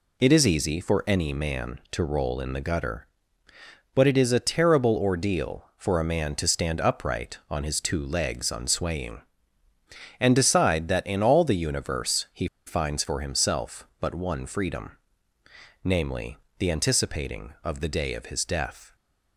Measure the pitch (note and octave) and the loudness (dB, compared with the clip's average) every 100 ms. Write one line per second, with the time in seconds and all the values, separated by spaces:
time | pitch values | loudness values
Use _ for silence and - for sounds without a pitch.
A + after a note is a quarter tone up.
0 | _ _ C3 D#3+ A#2+ D#2 D2+ D#2+ - G2+ | _ _ 6 6 6 2 0 -4 0 0
1 | - F#2+ D2+ C#2 D2+ C2 A#1+ C2 _ - | 2 0 0 -2 -4 -4 -6 -12 _ -4
2 | D#2+ D2 B1+ B1+ C2 C2+ C#2 E2 A#1 A1 | -2 0 -2 -2 -4 -4 -2 -2 -4 -8
3 | - _ _ _ _ - - - _ - | -14 _ _ _ _ -20 -20 -20 _ 4
4 | C3+ C3+ B2 A#2+ - - E3+ D3+ A#2+ F#2 | 4 6 4 2 0 2 4 6 4 2
5 | G2 F2+ G2+ F2 C2 - _ _ - E2+ | 0 0 0 0 -2 -8 _ _ 0 2
6 | D#2+ E2 D2+ D2 F2 - E2+ E2 A2 - | 2 0 -2 -2 -2 0 0 2 0 0
7 | C#2+ A1+ A#1+ - _ D2+ D2+ - - E2+ | -4 -4 -8 -14 _ -4 -4 -2 -2 -2
8 | C#2 E2+ C#2+ A#1+ - A#1 B1+ - F2 D#2 | -2 -2 -2 -2 -6 -6 -2 -2 -2 -4
9 | A#1+ A1 _ _ _ _ _ _ _ - | -8 -12 _ _ _ _ _ _ _ -20
10 | - - B2+ B2+ B2 F3+ C3+ D#2+ E2 F2+ | -20 0 4 6 6 4 4 2 0 -2
11 | F2 G2 G#2+ D3+ D#3+ F#2+ D#2+ C#2+ - B1+ | 0 0 4 4 4 0 0 -4 -4 -6
12 | A#1+ - - - F2+ _ - E2+ D2+ D2 | -2 -4 -4 -6 -6 _ -6 -2 -2 -2
13 | - C#2+ C#2+ C2+ - D#2 A#1 - - _ | -4 -4 -4 -2 0 -2 -6 -12 -20 _
14 | - E2 F2+ D2 B1+ - F2+ C2 G#1 - | -6 -4 -4 -4 -4 -4 -4 -4 -10 -18
15 | _ _ _ _ _ - - _ F#2 F2+ | _ _ _ _ _ -20 -20 _ 0 0
16 | C#2+ B1+ A1+ - _ _ F2+ D#2+ - B2+ | 0 -4 -8 -14 _ _ -2 0 0 0
17 | - D#2+ C#2 A1+ G#1 - E2 C#2 D#2+ D#2+ | -2 -4 -6 -8 -12 -10 -8 -6 -4 -2
18 | C#2 A1+ - C#2 - E2+ C2 - - _ | -4 -6 -8 -8 -4 -2 -4 -8 -20 _
19 | _ _ _ | _ _ _